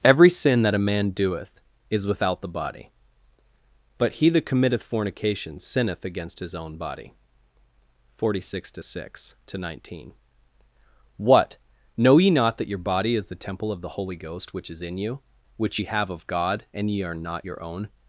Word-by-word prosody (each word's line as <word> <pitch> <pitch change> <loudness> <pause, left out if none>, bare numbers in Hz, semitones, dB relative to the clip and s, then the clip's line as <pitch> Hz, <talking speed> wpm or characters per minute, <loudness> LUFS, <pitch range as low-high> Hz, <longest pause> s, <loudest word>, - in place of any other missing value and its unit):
Every 170 +7 +11
sin 140 -9 +4
that 105 -1 +4
a 105 - +3
man 100 0 +1
doeth 95 -2 -3 0.3
is 105 -2 0
without 95 -3 0
the 100 - -7
body; 85 - -7 1.1
but - - +2
he 160 - +5
that 165 -2 +2
committeth 130 -2 +3
fornication 105 -7 -3
sinneth - - -2
against 85 -2 -8
his 90 -1 -8
own 80 -2 -9
body. 80 0 -9 1.0
Forty 105 -4 -1
six - - -7
to - - -11
six - - -10
to 95 - -8
nineteen 85 -4 -10 1.0
What? - - +6 0.4
know 130 +4 +9
ye 190 +5 +8
not 115 -9 +4
that - - -5
your 100 - -3
body 95 +5 0
is 105 -4 -1
the 90 - -11
temple 100 +3 -5
of 90 - -12
the 90 - -10
Holy 95 -2 -5
Ghost 80 +2 -10
which - - -8
is 85 +1 -12
in 90 +1 -7
you, 115 +7 -4 0.4
which 110 -1 -1
ye 105 - -2
have 105 -1 -1
of 85 -2 -11
God, 95 +5 -1
and 105 0 -2
ye 100 -1 -1
are 85 -3 -5
not 85 +1 -7
your - - -10
own? 90 +6 -8
100 Hz, 185 wpm, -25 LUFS, 90-110 Hz, 1.1 s, Every